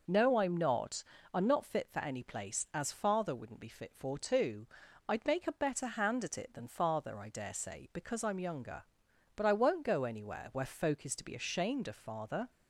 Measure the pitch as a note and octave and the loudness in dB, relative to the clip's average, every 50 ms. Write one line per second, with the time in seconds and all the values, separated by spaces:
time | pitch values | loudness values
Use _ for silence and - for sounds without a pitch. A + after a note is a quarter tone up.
0 | _ - F3+ G3+ A#3 C4+ C4 A3 G3 F3+ F3 E3+ E3+ C#3+ B2 A2 - - - - | _ 4 4 6 6 6 6 6 4 4 2 4 4 4 4 2 0 -4 -6 -10
1 | - - - - - - - F3+ F#3 A#3 C#4 - - - - - - _ - C3+ | -10 -12 -20 -20 -14 -2 0 2 6 6 6 4 4 -2 -2 -2 -2 _ -4 -4
2 | C#3+ D3 C3 B2+ B2 - - A2+ G#2 G2 - - - _ - D#3 C#3+ - - - | -2 -2 -4 -4 -6 -6 -6 -6 -6 -4 -4 -6 -6 _ -2 -2 -2 -2 -4 0
3 | - G#3 G#3 A3+ G#3+ F3 C3+ A2+ G#2+ A2 A2+ - - A2 - - A2 - _ - | 2 2 4 4 2 0 -4 -4 -6 -12 -12 -14 -14 -14 -12 -12 -12 -12 _ -6
4 | - C3+ C3+ D3 - - B3+ C4 G#3+ C3 G#2+ G#2 A2 _ - - - - - - | -4 -4 -4 -4 -2 2 2 4 4 2 -2 -6 -12 _ -18 -20 -20 -20 -20 -12
5 | _ - G#3 A3+ _ D4+ D4+ F4+ - E4+ D4+ _ D4 C#4 B3+ - C4 A#3 A3 A#3 | _ -2 -2 0 _ 0 0 0 0 -4 -2 _ -2 0 0 -2 -6 -4 -2 0
6 | G#3 G#3 A#3+ B3+ G#3+ D#3 - - - - - A#2+ A#2 B2 - - F3 E3 D#3+ D3+ | 0 2 2 0 -2 -4 -6 -6 -8 -10 -10 -12 -12 -12 -2 0 2 2 2 0
7 | - A#2+ G#2 G#2 G2+ A2 - A#2 G#2 G2 F#2+ - - - - C#3+ C3 - _ E3+ | -2 -4 -10 -8 -10 -10 -8 -8 -6 -6 -6 -6 -8 -8 -10 -12 -14 -10 _ -12
8 | - - A#3+ A3 A3+ G#3+ G3 F#3 F3+ F3 E3 C#3 A#2 G#2 F#2 - - _ _ _ | -6 -6 -6 -2 -2 -2 -2 -2 -4 -4 -4 -6 -8 -8 -10 -10 -12 _ _ _
9 | _ _ _ _ _ _ _ - G#3 G#3+ G#3 G#3 A#3+ D4 F#4 F4 C#4+ A#3+ G3 D3 | _ _ _ _ _ _ _ 2 4 4 6 8 6 6 4 4 0 2 2 2
10 | B2+ A#2 A2+ G#2+ G#2 G#2 - - - - - C3 C3 - - - - D#3+ D3 - | 2 0 -2 -6 -6 -8 -8 -8 -8 -4 -2 -2 -2 -2 -2 0 2 2 2 2
11 | - C#3 - - - - - A#2+ - - - F#3 F3 G#3+ C#4 C#4 F#3+ - G#2+ - | -2 -8 -8 -6 -6 -8 -8 -6 -4 -4 0 0 0 0 0 -2 -2 -4 -6 -8
12 | - - A2 A2 G#2+ G#2+ C#3+ F3+ A#3+ - _ _ _ | -10 -8 -6 -6 -6 -4 -2 -4 -4 -4 _ _ _